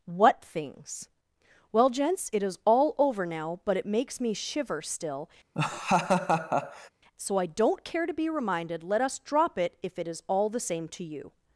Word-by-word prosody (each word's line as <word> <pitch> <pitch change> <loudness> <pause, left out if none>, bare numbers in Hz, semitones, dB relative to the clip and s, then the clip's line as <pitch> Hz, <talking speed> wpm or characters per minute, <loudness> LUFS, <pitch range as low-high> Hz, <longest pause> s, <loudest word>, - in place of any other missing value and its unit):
"What 180 +5 +6
things?" - - -9 0.6
"Well, 235 +5 +6
gents, 295 +9 0
it 210 - +1
is 195 -3 -2
all 250 +8 +6
over 275 -8 +3
now, 165 +1 -6
but 200 -3 +2
it - - -3
makes 220 +7 -2
me 235 -3 -1
shiver 285 - -4
still, 155 -1 -6 1.9
so 200 -2 -2
I 180 - +2
don't 220 - +1
care 335 0 -2
to 355 - -3
be 320 +1 -1
reminded; 170 - -2
let 205 +5 0
us 265 0 0
drop 305 - +1
it 175 - -1
if 180 -1 -7
it 170 - -5
is 165 -1 -8
all 200 +3 +2
the 245 +2 -3
same 170 -8 -3
to 180 - -11
you." 155 -4 -12
205 Hz, 175 wpm, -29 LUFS, 170-270 Hz, 1.9 s, What